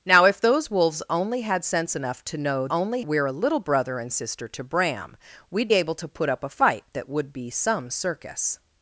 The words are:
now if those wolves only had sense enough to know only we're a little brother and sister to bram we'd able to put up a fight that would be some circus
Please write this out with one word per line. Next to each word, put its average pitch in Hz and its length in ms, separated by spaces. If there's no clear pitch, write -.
now 185 200
if 196 160
those 277 300
wolves 165 380
only 208 320
had 196 220
sense 170 320
enough 127 300
to - 120
know 139 320
only 208 340
we're 151 220
a 135 60
little 262 260
brother 131 400
and 120 140
sister 117 360
to - 140
bram 131 540
we'd 214 220
able 165 220
to 165 120
put 147 220
up 131 160
a 139 60
fight 190 420
that - 160
would 143 240
be 120 160
some 151 400
circus - 720